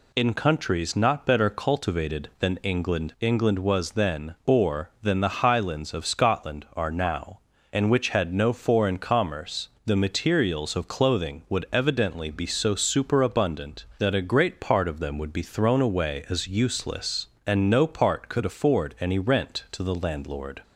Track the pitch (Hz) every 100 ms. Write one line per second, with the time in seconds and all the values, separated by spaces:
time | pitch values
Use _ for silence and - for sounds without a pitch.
0 | _ - 120 - 147 156 - 87 82 101
1 | 113 143 - 120 104 - - 139 - 85
2 | 78 76 73 _ 92 92 98 90 85 82
3 | 80 - 113 117 110 95 95 95 82 110
4 | 101 78 78 82 - 127 90 73 - _
5 | 107 95 98 - 123 120 95 78 78 85
6 | - - 120 107 78 76 - - 80 82
7 | 90 78 - 95 _ _ _ 104 104 123
8 | - 104 85 92 113 117 - 113 101 90
9 | - 120 90 76 - - - _ - 98
10 | 98 - 156 170 104 78 78 90 - -
11 | 131 113 78 73 - 95 - 120 135 127
12 | 101 78 78 76 87 - 110 98 - 139
13 | 135 139 127 117 92 73 71 76 - -
14 | 101 98 92 127 175 - - 107 87 78
15 | 76 73 76 82 85 - 110 131 127 90
16 | 78 71 - 90 - 98 123 - - -
17 | - - - _ - 101 98 117 160 -
18 | 110 80 - 120 98 - 151 120 73 -
19 | 90 95 98 131 78 - - - 92 87
20 | 87 73 71 69 67 69 _